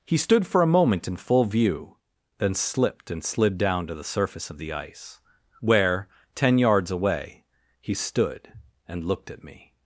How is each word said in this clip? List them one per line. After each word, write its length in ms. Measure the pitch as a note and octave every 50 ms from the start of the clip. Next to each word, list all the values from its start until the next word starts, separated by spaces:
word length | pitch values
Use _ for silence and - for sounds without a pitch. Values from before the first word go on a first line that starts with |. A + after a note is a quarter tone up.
| _
He 120 | - E3+
stood 280 | D3+ - - A3+ A#3 F#3
for 160 | - - F#3
a 60 | E3+
moment 400 | D#3+ E3 F#3 F3 C3 G2+ E2+ -
in 100 | - F#2
full 280 | - - - B2 B2+ A#2+
view 520 | G#2 G#2 A2+ A#2 G2+ E2 C#2+ - - - _ _ _ _ _ _ _ _ _
then 140 | G2+ G2 F#2+
slipped 560 | - - - - C3 B2+ - - _ - -
and 120 | E2+ D#2+ -
slid 320 | - - - A2 G#2 F#2+
down 300 | F2 G2+ G2 F#2 F2+ E2+
to 80 | D#2+ E2
the 100 | D#2 D2+
surface 460 | - - G#2 G2 - - E2 - -
of 80 | D#2
the 160 | D2 D#2+ D#2+ D#2
ice, 480 | D2 D2 - - - - - - _ _ _ _ _ _ _ _ _
where, 480 | - A2 A2+ G#2 F#2+ F#2 F2+ F#2 G2+ _ _ _ _ _ _
ten 240 | - C#3 B2+ B2+
yards 320 | B2+ B2 A2+ G#2 G2 F#2 F2
away, 540 | F#2+ F2 F#2+ G2 E2+ D2 C#2 - - - _ _ _ _ _ _ _ _
he 140 | _ - G2+
stood 580 | - - - _ B2+ G#2 D2+ B1+ - - - - - - _ _ _ _
and 180 | - F2 F2 E2
looked 240 | F2 F#2+ - _ -
at 140 | C#2 - -
me. 320 | D2 - - - _ _ _ _